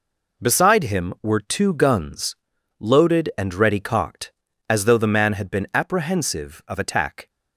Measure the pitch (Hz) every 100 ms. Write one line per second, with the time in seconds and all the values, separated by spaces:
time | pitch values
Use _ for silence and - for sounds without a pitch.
0 | _ _ _ _ 110 - 185 226 127 98
1 | 87 - 107 107 _ - 202 147 143 110
2 | 73 76 - - _ _ _ _ 107 135
3 | 165 165 160 - 98 90 110 101 - 110
4 | 85 _ - _ _ _ - 113 101 117
5 | 107 107 107 101 98 101 98 131 160 185
6 | 147 185 135 82 73 80 - 98 98 104
7 | 71 - - _ _